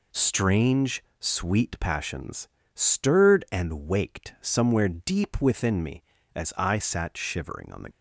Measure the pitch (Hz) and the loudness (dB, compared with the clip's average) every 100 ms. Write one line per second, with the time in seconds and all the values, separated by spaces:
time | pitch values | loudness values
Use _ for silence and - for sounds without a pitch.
0 | _ - - - 95 101 123 131 135 - | _ -4 -2 2 2 4 4 2 0 -4
1 | _ _ - - 87 101 - - 90 76 | _ _ -6 -4 0 0 0 -4 -2 -2
2 | - 69 - - - _ _ - - - | -4 -10 -10 -12 -16 _ _ -4 -2 0
3 | 135 180 196 196 - 90 85 76 73 98 | 2 6 8 6 2 -2 -2 -4 -2 0
4 | 90 - - - - - 120 113 101 85 | 0 -8 -20 -12 -4 2 4 4 2 0
5 | - 190 202 - 135 113 117 98 78 - | -2 -2 0 0 0 2 0 0 -4 -10
6 | _ _ _ - 82 - 92 104 - 85 | _ _ _ -8 -8 -4 -2 -2 -2 -4
7 | 82 - - 90 73 50 50 50 50 _ | -6 -6 -6 -6 -8 -12 -14 -14 -16 _